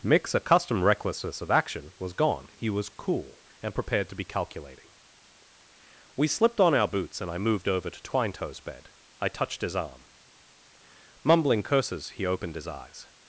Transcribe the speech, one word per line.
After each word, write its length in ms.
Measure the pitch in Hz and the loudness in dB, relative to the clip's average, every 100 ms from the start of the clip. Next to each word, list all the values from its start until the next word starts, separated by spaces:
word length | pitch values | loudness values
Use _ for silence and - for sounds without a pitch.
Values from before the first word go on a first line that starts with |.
Mick's 300 | 101 170 - | 4 2 4
accustomed 500 | 117 - 175 - 107 | -2 4 2 4 4
recklessness 580 | 92 104 98 78 87 - | 4 4 0 -4 -8 -8
of 100 | 82 | 0
action 400 | 127 - - 73 - | 0 0 -10 -12 -10
was 140 | 90 | -8
gone, 360 | - 151 73 - | 0 0 0 -8
he 140 | - 113 | -6 -2
was 200 | 101 101 | -2 -4
cool 540 | - - 139 67 - - - | -8 -4 -4 -4 -18 -20 -10
and 140 | 110 | -6
prepared 340 | 113 113 110 95 | -6 -2 -2 -2
to 60 | |
be 80 | 95 | -6
calculating. 640 | 92 98 90 85 69 65 - - - _ - - - - - - - - - | -4 -4 -4 -8 -14 -18 -20 -20 -20 _ -20 -20 -20 -20 -20 -20 -20 -20 -12
We 120 | - 151 | -2 0
slipped 320 | - 233 - | 4 2 6
on 140 | 175 | 6
our 140 | 139 104 | 6 4
boots 340 | 101 90 - | 2 -2 -6
and 100 | 90 | -6
I 80 | 87 | -2
moved 300 | 110 104 101 | 0 2 2
over 220 | 92 87 | 0 -2
to 120 | - | -10
Twinetoes' 640 | - 131 110 - 80 69 | -4 0 0 -4 -8 -8
bed. 260 | - 64 - - - - | -12 -14 -18 -20 -20 -4
I 80 | 98 | -4
touched 340 | - 135 - | -2 -4 -2
his 140 | 95 90 | -4 -2
arm. 300 | 78 65 - - - - - _ - - - - - - | -6 -12 -20 -20 -20 -20 -20 _ -20 -20 -20 -20 -20 -4
Mumbling 400 | 143 170 143 110 | 4 4 6 2
curses 480 | - 139 - 85 - | 2 0 0 -8 -10
he 140 | - 92 | -4 0
opened 300 | 92 87 80 | 0 -2 -6
his 120 | 78 | -8
eyes. 400 | 71 62 - - - | -10 -12 -18 -20 -20